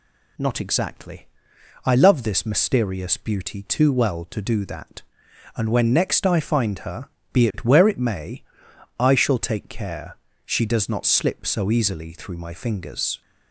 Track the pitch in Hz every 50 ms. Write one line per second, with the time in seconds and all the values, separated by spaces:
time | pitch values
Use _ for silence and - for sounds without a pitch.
0 | _ _ _ _ _ _ _ - 135 135 - - 104 95 - - 110 85 - -
1 | - 85 85 92 - - _ _ _ _ _ _ - - - - - 131 127 123
2 | 151 196 185 139 110 110 98 - - 110 104 - - - 135 123 110 95 95 92
3 | 92 87 - - _ 113 107 98 - - - 98 95 - - - 151 151 135 123
4 | 117 104 87 85 85 _ - 113 98 117 117 104 98 - 87 80 82 _ - -
5 | - _ _ _ _ _ _ - - - - - 113 110 113 120 117 113 123 156
6 | 185 - - - - 190 180 165 - - 165 139 120 107 98 - - 95 87 110
7 | 135 _ _ _ _ _ _ 127 120 110 - - - 117 135 160 190 214 - -
8 | 123 120 101 82 76 85 123 - - _ _ _ - - - - - _ _ -
9 | 127 131 139 135 - - 135 120 - - 117 98 - - - - 107 95 85 76
10 | 73 90 - _ _ _ _ _ _ - - - 117 104 117 110 - - 110 -
11 | - - - - - 135 - _ - - - 113 98 101 117 120 107 95 95 78
12 | 82 82 80 - - - 87 85 87 85 85 - - 120 107 95 80 73 58 -
13 | - - - - _ _ _ _ _ _